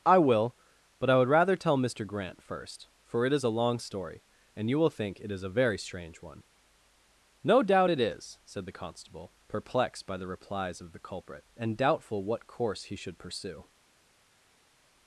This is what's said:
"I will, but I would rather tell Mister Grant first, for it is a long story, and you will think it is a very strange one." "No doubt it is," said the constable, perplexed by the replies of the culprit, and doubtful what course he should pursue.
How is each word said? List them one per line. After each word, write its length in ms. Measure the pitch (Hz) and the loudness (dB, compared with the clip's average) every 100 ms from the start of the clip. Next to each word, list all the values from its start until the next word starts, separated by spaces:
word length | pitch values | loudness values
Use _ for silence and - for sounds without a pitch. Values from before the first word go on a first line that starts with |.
"I 120 | 165 185 | 8 8
will, 400 | 143 110 117 _ _ _ _ _ | 8 4 2 _ _ _ _ _
but 140 | 127 | 4
I 60 | 131 | 4
would 80 | 127 | 6
rather 280 | 151 180 | 4 4
tell 220 | 180 165 139 | 2 2 2
Mister 280 | 123 - | 0 -4
Grant 360 | 101 101 90 - | -6 -6 -8 -12
first, 480 | - 80 - - - _ | -12 -12 -12 -18 -20 _
for 200 | _ 120 | _ -2
it 80 | 127 | 0
is 120 | 143 | 2
a 120 | 120 | 0
long 220 | 110 120 120 | 2 0 0
story, 460 | - 101 82 - _ _ _ | -6 -10 -10 -14 _ _ _
and 120 | - 107 | -6 -2
you 120 | 143 | 2
will 100 | 160 | 0
think 300 | - 107 90 | 0 -6 -6
it 120 | 104 | -10
is 120 | 98 | -8
a 160 | 95 98 | -4 0
very 180 | 127 95 | 0 0
strange 460 | - 90 82 - | -8 -12 -14 -16
one." 200 | 82 71 _ _ _ _ _ _ _ _ _ _ | -18 -20 _ _ _ _ _ _ _ _ _ _
"No 200 | 147 247 | 4 4
doubt 280 | 202 190 185 | 6 4 4
it 100 | 156 | 4
is," 400 | 110 - - - | 0 -2 -14 -20
said 220 | - 101 95 | -14 -12 -12
the 100 | - | -12
constable, 560 | 87 - - 80 85 _ _ | -12 -14 -18 -18 -18 _ _
perplexed 580 | 107 - 127 120 - | -8 -4 -2 -2 -6
by 120 | - 92 | -10 -8
the 100 | 92 | -8
replies 540 | 92 - 98 92 85 | -12 -8 -6 -6 -8
of 100 | 87 | -16
the 80 | 92 | -18
culprit, 460 | - 92 - 71 _ | -14 -14 -12 -20 _
and 220 | - 113 107 | -8 -6 0
doubtful 480 | 135 156 - 104 | 2 0 -2 -6
what 240 | 98 113 - | -4 -6 -6
course 340 | - 117 92 | -6 -4 -4
he 140 | - 98 | -10 -12
should 220 | 98 85 | -12 -14
pursue. 500 | 92 - 98 78 - _ _ _ _ _ _ _ _ _ _ _ _ _ | -16 -12 -12 -14 -20 _ _ _ _ _ _ _ _ _ _ _ _ _